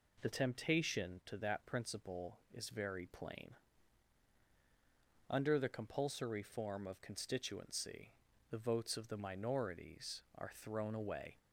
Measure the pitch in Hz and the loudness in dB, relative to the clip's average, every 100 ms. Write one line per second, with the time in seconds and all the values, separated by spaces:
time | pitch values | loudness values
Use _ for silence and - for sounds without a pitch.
0 | _ - 147 - 131 127 - 160 160 - | _ -2 -2 4 2 4 4 6 6 2
1 | 90 92 - 101 104 104 - 127 113 104 | 0 -4 -6 -2 2 0 0 -2 0 -4
2 | - 90 87 - - - - 113 101 92 | -4 -2 -4 -8 -14 -8 -6 -2 0 -2
3 | 90 - 82 - 50 - _ - - - | -6 -6 -6 -6 -10 -14 _ -20 -20 -20
4 | _ _ _ - - - _ - - - | _ _ _ -20 -20 -20 _ -20 -20 -20
5 | - - - 135 139 151 127 - 110 - | -20 -20 2 4 6 6 4 0 -2 0
6 | 143 - 123 107 101 - 107 98 95 95 | 0 0 0 -2 -2 -2 -2 -2 -4 -6
7 | - 101 - 131 - 98 - - - - | -8 -6 0 0 0 -4 -4 -4 -4 -8
8 | - - _ - - 113 117 117 113 - | -12 -20 _ -20 -8 -2 4 4 2 -4
9 | 113 104 98 95 110 135 107 82 78 80 | -2 -4 -2 -2 0 2 0 -4 -10 -8
10 | - - - - - - - 110 107 110 | -6 -6 -10 -8 -8 -6 -2 0 0 0
11 | 104 73 76 - _ | 0 -2 -4 -12 _